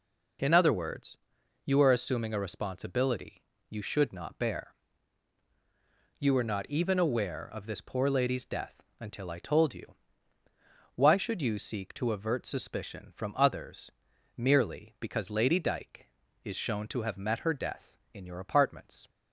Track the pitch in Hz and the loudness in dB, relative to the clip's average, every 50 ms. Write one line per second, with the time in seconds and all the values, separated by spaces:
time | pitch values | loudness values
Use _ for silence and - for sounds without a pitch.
0 | _ _ _ _ _ _ _ - 139 139 165 175 175 160 113 92 82 80 - - | _ _ _ _ _ _ _ -4 0 4 4 6 6 6 4 2 -2 -4 -6 -8
1 | - - - _ _ _ _ _ _ _ _ _ _ - 135 143 143 135 127 120 | -10 -12 -14 _ _ _ _ _ _ _ _ _ _ 2 4 6 8 6 6 4
2 | - - 131 117 113 110 110 104 98 90 - _ 107 98 92 - - 98 92 123 | 2 0 0 0 0 -2 -2 -2 -2 -2 -4 _ -4 -6 -4 -6 -10 -4 0 0
3 | 131 135 120 - - - - _ _ _ _ _ _ _ 110 107 - - - 147 | 0 0 0 -2 -4 -12 -16 _ _ _ _ _ _ _ -8 -6 -6 -2 2 2
4 | 147 - - 90 85 80 - _ 120 117 92 76 - - _ _ _ _ _ _ | 2 0 0 -8 -8 -10 -6 _ -2 -2 -2 -4 -8 -10 _ _ _ _ _ _
5 | _ _ _ _ _ _ _ _ _ _ _ _ _ _ _ _ _ _ _ _ | _ _ _ _ _ _ _ _ _ _ _ _ _ _ _ _ _ _ _ _
6 | _ _ _ _ 143 139 135 131 117 113 104 101 98 - 143 156 170 175 190 185 | _ _ _ _ 2 2 2 2 2 0 -2 -4 -4 -2 -2 -2 0 2 2 2
7 | 180 156 120 113 104 90 80 76 90 101 107 110 101 104 104 - - - - 127 | 2 2 2 0 0 -2 -4 -6 -8 -8 -10 -10 -6 -4 -6 -6 -6 -4 0 2
8 | 131 143 135 131 127 123 127 127 - _ - 85 - - - - _ _ _ _ | 2 2 2 2 2 0 0 -2 -2 _ -4 -6 -6 -6 -12 -20 _ _ _ _
9 | 117 104 - - 95 87 85 87 - - 147 156 160 139 110 - - - - _ | -12 -10 -8 -8 -6 -6 -8 -8 -4 2 4 4 4 2 0 -10 -14 -16 -20 _
10 | _ _ _ _ _ _ _ _ _ _ _ _ _ _ - - _ _ _ - | _ _ _ _ _ _ _ _ _ _ _ _ _ _ -20 -20 _ _ _ 4
11 | 135 147 175 202 - - 226 180 151 120 107 104 - - - 101 95 _ - - | 6 6 6 4 2 -4 -2 0 0 0 0 0 -2 -2 -2 -6 -8 _ -6 -2
12 | 127 120 110 98 101 110 117 131 - - - 127 - - - 101 - - - 82 | -2 -2 -2 -2 -2 -2 -2 -2 -2 -4 -2 -2 -2 -2 -4 -6 -6 -6 -12 -12
13 | - 101 - - 113 101 95 - 139 139 - 90 78 69 - - - - _ _ | -14 -16 -8 -6 -6 -6 2 2 2 2 2 -2 -8 -10 -12 -14 -16 -16 _ _
14 | _ _ _ _ _ _ _ - 117 131 143 139 113 85 78 73 98 107 _ _ | _ _ _ _ _ _ _ -2 4 4 6 6 4 2 -4 -10 -12 -18 _ _
15 | - 107 - 117 95 - 104 107 117 131 165 185 160 110 85 - - _ - - | -8 -4 -4 -4 -4 -2 0 2 2 4 2 2 2 0 -2 -2 -8 _ -20 -20
16 | - _ _ _ _ _ _ _ _ 110 95 - - - 107 104 107 101 - 127 | -20 _ _ _ _ _ _ _ _ -6 -6 -4 -2 -2 -2 -2 -4 -4 -4 -2
17 | 107 113 98 92 98 104 113 - - 165 156 127 92 78 - - - - _ _ | -2 -2 -4 -4 -2 -2 -2 0 -2 -4 -2 -2 -4 -6 -6 -8 -16 -20 _ _
18 | _ _ - 101 92 87 87 90 95 - - 147 143 - - 76 - _ - - | _ _ -14 -12 -10 -8 -8 -8 -8 2 4 4 4 4 0 -16 -14 _ -14 -14
19 | - _ _ _ _ _ | -14 _ _ _ _ _